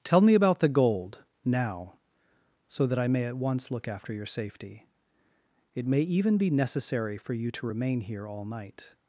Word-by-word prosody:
Tell 175 +2 +6
me 220 +2 +9
about 195 -4 +6
the 160 - +5
gold, 115 -10 +1 0.3
now, 115 -8 -2 0.7
so 140 - 0
that 130 0 0
I 125 - +1
may 125 -1 +1
at 120 +1 -6
once 130 0 -3
look 120 -2 -6
after 105 +1 -8
your 105 -1 -8
safety. 105 -1 -9 0.9
It 125 0 -6
may 135 +2 +3
even 195 +6 +2
be 200 -2 +2
necessary 125 -6 -1
for 125 - -7
you 120 0 -4
to 120 - -7
remain 120 +2 -2
here 105 -1 -9
all 105 0 -10
night." 105 -2 -12
125 Hz, 185 wpm, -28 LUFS, 110-135 Hz, 0.9 s, me